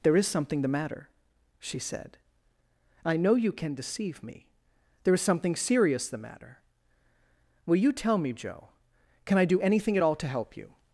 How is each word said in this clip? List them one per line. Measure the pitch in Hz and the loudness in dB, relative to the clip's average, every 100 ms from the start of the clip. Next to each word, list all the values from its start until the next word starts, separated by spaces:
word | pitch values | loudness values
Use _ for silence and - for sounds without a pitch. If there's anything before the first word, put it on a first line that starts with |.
"There | 160 | 6
is | 170 202 | 4 2
something | 170 143 147 | -2 -2 -2
the | 135 | 0
matter," | 143 151 - - _ _ _ _ _ | -2 -4 -10 -14 _ _ _ _ _
she | - 123 | -10 -8
said. | - - - - _ _ _ _ _ _ _ _ | -8 -10 -12 -20 _ _ _ _ _ _ _ _
"I | 165 165 | -2 0
know | 180 | 4
you | 240 220 | 4 2
can | 165 156 | -2 -6
deceive | 135 127 - 202 147 | -6 -10 -8 -8 -10
me | - - _ _ _ _ _ _ | -16 -18 _ _ _ _ _ _
there | - | 2
is | 185 | 2
something | - 170 180 | 4 2 0
serious | 165 - 247 180 127 - | -2 2 4 4 2 -4
the | 110 | -10
matter. | 113 - - 127 _ _ _ _ _ _ _ _ _ _ | -12 -16 -20 -20 _ _ _ _ _ _ _ _ _ _
Will | - | 0
you | 175 262 | 4 4
tell | 277 220 208 | 0 0 0
me, | 143 | -2
Joe? | 113 101 - - _ _ _ _ _ | -6 -10 -12 -20 _ _ _ _ _
Can | - 190 | 0 2
I | |
do | 180 185 | 4 2
anything | 190 214 - 196 | 2 2 2 2
at | |
all | 160 151 | 2 0
to | 147 | -4
help | 131 107 - | -4 -6 -12
you?" | - _ _ | -18 _ _